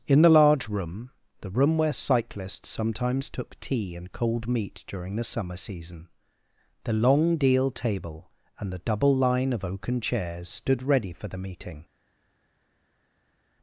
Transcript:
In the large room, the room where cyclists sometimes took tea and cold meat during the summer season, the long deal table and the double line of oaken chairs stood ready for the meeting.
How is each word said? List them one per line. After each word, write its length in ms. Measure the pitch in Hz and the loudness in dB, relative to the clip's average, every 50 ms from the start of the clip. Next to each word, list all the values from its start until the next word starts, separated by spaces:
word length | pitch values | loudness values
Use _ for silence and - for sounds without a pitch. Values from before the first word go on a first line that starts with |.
| _ | _
In 160 | - 139 147 165 | 4 6 6 8
the 60 | 170 | 8
large 380 | 160 156 151 147 151 139 - | 8 8 8 6 4 2 0
room, 440 | 107 101 101 87 80 87 104 120 127 _ _ _ _ _ _ | -4 -2 -4 -4 -4 -6 -10 -12 -14 _ _ _ _ _ _
the 100 | - 95 | -10 -4
room 260 | 92 120 139 156 160 | 2 2 4 4 4
where 160 | 160 156 156 - | 2 2 2 0
cyclists 760 | - - - 135 120 117 - - 101 95 101 - - - - | 0 2 2 2 2 0 -2 -10 -8 -4 -4 -4 -4 -4 -4
sometimes 600 | - - 110 113 110 - 123 123 127 135 135 - | -2 0 0 -2 0 0 -2 0 0 -2 -4 -4
took 300 | - - 123 _ - _ | -6 -6 -8 _ -10 _
tea 360 | - - 139 120 104 90 85 | -4 -2 -2 -2 -2 -4 -6
and 160 | 87 87 90 | -8 -10 -10
cold 360 | - - 120 117 117 117 110 | -4 -2 -2 0 0 -2 -2
meat 360 | 113 123 117 104 98 - - - | -2 -2 -2 -2 -4 -8 -12 -10
during 280 | - - 92 87 92 98 | -8 -8 -6 -6 -4 -4
the 80 | 113 117 | -2 -2
summer 340 | - - 117 98 87 90 | -2 -2 -2 -4 -4 -4
season, 520 | - - - 98 85 82 82 87 80 85 _ _ _ _ _ _ _ _ _ _ _ _ _ _ _ _ | -4 -4 -6 -6 -8 -8 -10 -10 -12 -14 _ _ _ _ _ _ _ _ _ _ _ _ _ _ _ _
the 100 | - 110 | -2 0
long 440 | 110 113 127 139 147 160 170 170 | 2 4 4 4 4 4 2 2
deal 320 | 147 135 131 127 131 135 135 | 2 2 4 4 4 2 0
table 600 | - - - 117 101 95 90 85 76 78 - _ _ _ _ _ _ - | -2 -2 -2 -2 -2 -2 -4 -8 -12 -12 -16 _ _ _ _ _ _ -8
and 140 | 104 95 92 | -6 -6 -6
the 120 | 90 _ | -4 _
double 300 | 117 110 104 139 143 139 | -2 0 2 2 2 4
line 380 | 131 131 127 123 127 131 135 127 | 4 2 2 2 0 0 0 -2
of 100 | 104 - | -2 -2
oaken 380 | 92 98 98 - - 123 123 | -4 -6 -4 -4 -4 -2 -2
chairs 480 | - - 123 110 90 85 85 87 87 - | -2 -2 -2 -2 -4 -4 -8 -6 -4 -4
stood 320 | - - _ 131 135 123 | -4 -2 _ 0 0 0
ready 320 | 127 135 139 127 104 92 85 | 2 0 0 0 0 -4 -8
for 140 | - - | -8 -10
the 100 | 95 - | -8 -6
meeting. 420 | 92 95 95 90 _ - 92 82 73 76 _ _ _ _ _ _ _ _ _ _ _ _ _ _ _ _ _ _ _ _ _ _ _ _ _ _ _ _ _ _ _ _ _ _ _ | -8 -8 -8 -10 _ -12 -12 -12 -12 -14 _ _ _ _ _ _ _ _ _ _ _ _ _ _ _ _ _ _ _ _ _ _ _ _ _ _ _ _ _ _ _ _ _ _ _